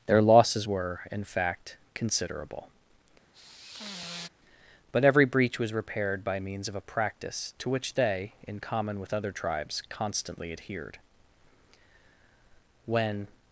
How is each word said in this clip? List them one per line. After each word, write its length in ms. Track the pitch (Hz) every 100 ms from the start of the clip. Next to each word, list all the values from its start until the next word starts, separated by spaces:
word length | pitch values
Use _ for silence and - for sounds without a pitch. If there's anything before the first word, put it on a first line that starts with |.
| -
Their 140 | 107
losses 460 | 107 113 113 110 104
were, 360 | 95 90 90 -
in 140 | 101 101
fact, 500 | - 87 87 - - _
considerable; 760 | - 113 - 87 76 73 - - _ _ _ _ _ _ - - - - - 208 185 175 170 170 _ - - - - _
but 120 | 120
every 220 | 139 139 135
breach 340 | 131 123 -
was 120 | 113
repaired 520 | 110 - 110 101 98
by 160 | 98 98
means 280 | 98 98 101
of 80 | 98
a 60 |
practice 720 | - - 107 - 90 - - _
to 100 | 123
which 240 | 131 -
they, 400 | - 120 95 101 - -
in 120 | 104
common 420 | - 117 104 101
with 120 | 92
other 200 | 107 101
tribes, 500 | - 85 78 73 - -
constantly 640 | - 107 - - 85 85
adhered. 460 | 80 - 95 60 - _ _ _ _ - _ _ - _ _ _ _ _ _ _ - _ _ -
When 420 | 113 110 104 101 - _